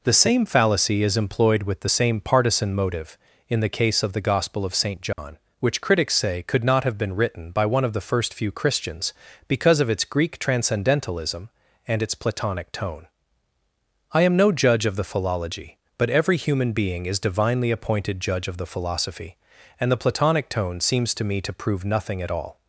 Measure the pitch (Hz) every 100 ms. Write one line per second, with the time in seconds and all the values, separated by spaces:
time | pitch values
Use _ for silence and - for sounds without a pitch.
0 | - 110 - 247 226 131 113 101 - 104
1 | 104 104 104 - 113 107 98 95 - -
2 | 120 110 - 131 120 - 104 98 95 87
3 | 78 - _ _ _ 113 107 - 113 107
4 | 107 101 101 98 - 104 95 - 104 98
5 | - 101 73 76 _ _ 123 - - 190
6 | 151 - 104 90 - 127 120 131 131 104
7 | 104 95 117 - 82 90 107 127 127 107
8 | - 123 107 - 107 - 147 - - 82
9 | - - - - _ 135 165 156 123 107
10 | - 143 160 - - 123 - 107 98 143
11 | - 85 80 87 101 _ _ _ - 110
12 | 110 - 120 - 110 90 82 - 98 78
13 | 80 _ _ _ _ _ _ _ _ _
14 | _ 160 180 175 208 156 127 117 107 98
15 | 95 101 92 90 85 - 80 _ _ -
16 | 117 135 160 175 - 139 123 110 98 87
17 | 90 98 107 92 107 123 120 113 - 107
18 | 101 92 - 92 92 87 87 92 87 87
19 | - - 85 - _ - - _ 123 123
20 | 127 - 147 160 - 117 92 87 - 127
21 | 117 - 107 98 - - - 98 98 107
22 | - 95 87 85 - -